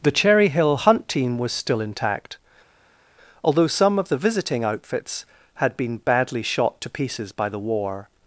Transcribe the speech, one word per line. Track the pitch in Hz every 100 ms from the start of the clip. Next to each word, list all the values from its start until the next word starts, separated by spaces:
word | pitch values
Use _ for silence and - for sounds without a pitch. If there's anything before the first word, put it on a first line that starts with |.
The | 147
Cherry | - 202 208 202
Hill | 143 151 139
Hunt | 208 226 -
team | 143 123 120
was | 120
still | - - 117
intact, | 110 104 110 101 - - _ _ _ _ _ _ _ _ - _
although | 156 147 165
some | - 196 202
of | 185
the | 139
visiting | 202 226 - 123
outfits | 110 107 - 127 - - - _ _
had | - 135 -
been | 120 117
badly | - 123 127 123
shot | - - 117 -
to | -
pieces | - 135 - 101
by | - 107
the | 101
war. | 107 110 101 98 98 _